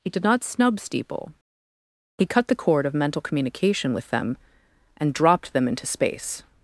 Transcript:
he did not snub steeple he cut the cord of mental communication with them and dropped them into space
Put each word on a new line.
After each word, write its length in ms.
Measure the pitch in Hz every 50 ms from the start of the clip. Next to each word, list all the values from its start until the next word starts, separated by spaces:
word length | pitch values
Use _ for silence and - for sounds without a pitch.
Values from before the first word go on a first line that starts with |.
| _
he 60 | 180
did 140 | - 185 180
not 200 | 208 233 247 -
snub 360 | - - - 247 247 220 202
steeple 540 | - - - 120 - - - - - - - _ _ _ _ _ _ _ _ _ _ _ _ _ _ _ _
he 80 | - 185
cut 220 | - - 240 240
the 80 | - 254
cord 300 | - - 180 160 143 139
of 80 | 139 147
mental 280 | 151 143 147 147 160
communication 720 | - - 156 143 135 127 - - - 196 202 - - 135 120
with 160 | - - -
them 280 | - 117 - 113 131 - _ _ _ _ _ _ _ _ _ _ _
and 160 | - 151 147 131
dropped 400 | - 165 165 180 175 - - -
them 140 | 131 127
into 180 | 123 - - -
space 580 | - - - 131 - - - - - - - - _ _ _